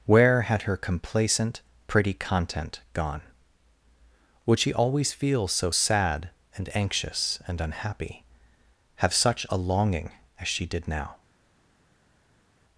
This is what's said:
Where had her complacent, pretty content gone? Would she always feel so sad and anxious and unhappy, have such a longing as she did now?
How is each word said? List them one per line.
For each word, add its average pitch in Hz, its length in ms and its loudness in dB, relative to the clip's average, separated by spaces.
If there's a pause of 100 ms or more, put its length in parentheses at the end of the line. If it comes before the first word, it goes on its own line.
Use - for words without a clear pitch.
Where 123 360 8
had 107 220 0
her 98 140 -2
complacent, 110 840 -2 (240)
pretty 101 280 4
content 87 680 -2 (120)
gone? 78 280 -4 (1300)
Would 113 120 4
she - 140 0
always 135 400 0
feel 135 340 -2
so 90 260 -2
sad 87 600 0 (260)
and 95 200 -8
anxious - 720 -4
and 87 120 -4
unhappy, - 640 -6 (760)
have 92 160 2
such - 340 0
a 98 100 -2
longing 92 540 0 (260)
as - 120 -8
she - 160 -4
did 85 200 -6
now? 78 300 -6 (1600)